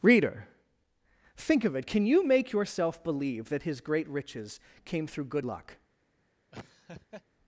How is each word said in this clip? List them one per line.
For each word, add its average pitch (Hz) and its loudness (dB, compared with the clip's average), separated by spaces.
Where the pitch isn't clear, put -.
Reader, 180 4
think 302 2
of 165 0
it; 131 -2
can 208 2
you 339 4
make 262 2
yourself 190 -2
believe 139 -4
that 143 -2
his 143 -4
great 156 -2
riches 135 -10
came 160 -4
through 147 -8
'good 131 -4
luck'? - -10